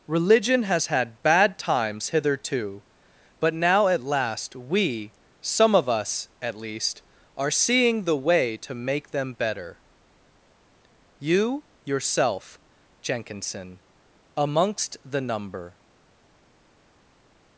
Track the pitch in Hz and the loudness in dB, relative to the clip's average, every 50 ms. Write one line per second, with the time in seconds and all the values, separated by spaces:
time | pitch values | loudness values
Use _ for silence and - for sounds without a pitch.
0 | _ - 156 170 170 185 220 240 202 233 254 254 220 190 185 165 - - 160 131 | _ 0 0 0 6 6 4 4 6 2 2 2 2 0 0 0 0 0 0 0
1 | 123 117 113 _ - 151 165 180 202 208 190 - - - 151 127 113 107 104 107 | 0 -2 -6 _ 4 4 6 6 6 4 2 -4 -2 0 2 2 2 0 -4 -6
2 | - - - 156 143 147 139 131 - - 143 127 110 101 98 104 _ _ _ _ | -6 -2 -2 0 2 2 0 0 -2 -4 -2 -2 -2 -4 -8 -10 _ _ _ _
3 | _ _ _ _ _ _ _ _ 160 165 160 160 170 175 185 202 214 185 180 160 | _ _ _ _ _ _ _ _ 0 0 0 2 2 4 4 6 6 4 2 2
4 | 120 139 147 139 127 117 107 - - - - 131 123 127 170 208 202 147 120 110 | 0 0 0 0 0 -2 -4 -6 -10 -12 -12 -14 -6 -2 0 0 2 0 -2 -4
5 | 104 107 _ _ _ _ _ _ - - - - 220 226 208 180 135 123 117 110 | -8 -10 _ _ _ _ _ _ -8 -6 2 4 4 6 6 4 4 4 0 0
6 | 104 - - - - _ _ _ 123 120 104 107 113 110 107 110 - - - - | 0 -4 -6 -8 -10 _ _ _ -8 -8 -6 -6 -10 -10 -8 -4 -6 -6 -6 -8
7 | _ _ _ _ _ _ _ - 139 147 - - - - 247 254 247 240 226 220 | _ _ _ _ _ _ _ -4 -4 -2 0 0 0 2 2 4 4 2 2 0
8 | 190 170 160 135 131 156 175 165 131 117 110 107 - - 131 120 120 131 139 151 | 0 0 -2 0 2 2 4 4 2 0 -2 -6 -8 -10 -10 -6 -4 -4 -4 -4
9 | - - - 143 135 131 120 _ 123 110 107 101 87 85 - _ _ _ _ _ | -4 -6 -6 -4 -4 -4 -4 _ -2 -2 -2 -6 -10 -14 -16 _ _ _ _ _
10 | _ _ _ _ _ _ _ _ _ _ _ _ _ _ _ _ _ _ _ _ | _ _ _ _ _ _ _ _ _ _ _ _ _ _ _ _ _ _ _ _
11 | _ _ _ _ 135 151 170 196 214 240 262 294 _ _ _ _ _ 139 139 135 | _ _ _ _ -2 0 2 2 2 0 -2 -6 _ _ _ _ _ -4 -4 -2
12 | - - - 170 143 120 98 95 - - - - _ _ _ _ _ _ _ _ | -2 -2 0 0 0 0 0 -4 -10 -16 -20 -20 _ _ _ _ _ _ _ _
13 | - - 131 120 107 - 107 101 98 - - 104 92 92 92 95 _ _ _ _ | -6 -4 -4 -4 -6 -10 -12 -10 -10 -10 -10 -10 -12 -14 -16 -20 _ _ _ _
14 | _ _ _ _ _ _ _ 151 147 147 147 160 180 208 208 - - - - - | _ _ _ _ _ _ _ -2 -2 0 2 2 2 0 0 -6 -8 -8 -10 -18
15 | _ 135 131 139 131 120 113 107 101 98 90 95 87 87 - _ _ _ _ _ | _ -6 -6 -4 -4 -2 -4 -6 -6 -8 -10 -12 -12 -12 -16 _ _ _ _ _
16 | _ _ _ _ _ _ _ _ _ _ _ _ _ _ _ _ _ _ _ _ | _ _ _ _ _ _ _ _ _ _ _ _ _ _ _ _ _ _ _ _
17 | _ _ _ _ _ _ _ _ _ _ _ | _ _ _ _ _ _ _ _ _ _ _